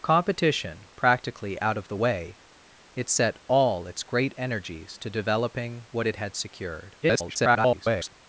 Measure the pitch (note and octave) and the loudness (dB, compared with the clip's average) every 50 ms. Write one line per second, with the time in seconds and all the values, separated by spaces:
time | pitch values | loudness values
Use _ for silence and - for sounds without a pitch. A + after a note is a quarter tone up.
0 | - - D#3+ E3+ F3 - F3+ - F3 D#3 - - - F#2+ D#2 - - - - - | 4 4 4 4 4 2 0 2 2 2 2 0 -6 -8 -12 -14 -18 -20 -8 2
1 | - B2 B2 B2 - B2 - - - G2+ F#2+ - G2+ A2 A2 G#2+ G2 - G#2 G2 | 4 4 4 4 0 -10 -8 -8 -8 -8 -6 -2 0 0 0 -2 -4 -6 -2 0
2 | A2+ B2 A2 F2+ E2+ E2+ F#2 - - - - - - - - - - - - B2 | 2 0 0 0 -6 -10 -14 -18 -20 -20 -20 -20 -20 -20 -20 -20 -20 -12 -8 -6
3 | B2 - - - A#2+ A2 - - - - B2+ C#3 C3+ B2 G2+ F2 F2 F2+ F2+ - | -4 -2 2 2 2 2 0 -4 -2 2 4 4 6 4 2 -2 -6 -8 -10 -10
4 | - - - A#2+ C3 C#3 - - B2+ B2+ A#2+ G#2 F2+ - E2+ D#2+ D#2+ - - - | -8 -2 0 0 0 0 -2 -4 -4 -4 -4 -4 -6 -8 -12 -12 -12 -14 -16 -10
5 | - A2+ G2 A2 G2 A2 G#2+ A2 A#2+ A2+ - B2+ A#2+ A#2+ A#2+ A#2+ A2+ - - A#2 | -10 -6 -4 -2 0 0 0 2 0 -2 -4 -6 -8 -8 -10 -12 -14 -6 -4 -2
6 | A2+ A2+ G#2 - G#2+ G2+ - - - G#2 - - G2 F2 D#2+ D#2 F2 G2 - - | -2 -2 -2 -2 -6 -6 -6 -8 -10 -10 -10 -8 -8 -8 -8 -8 -12 -16 -14 -2
7 | - D#3+ - - F2 F#2 - - A#2+ B2 A#2+ A#2 A2 B2+ A#2+ - - A2+ A2+ F#2 | 2 2 2 2 0 -6 -2 0 4 4 4 6 4 2 2 2 2 0 0 0
8 | - - - - - | -2 -8 -12 -18 -20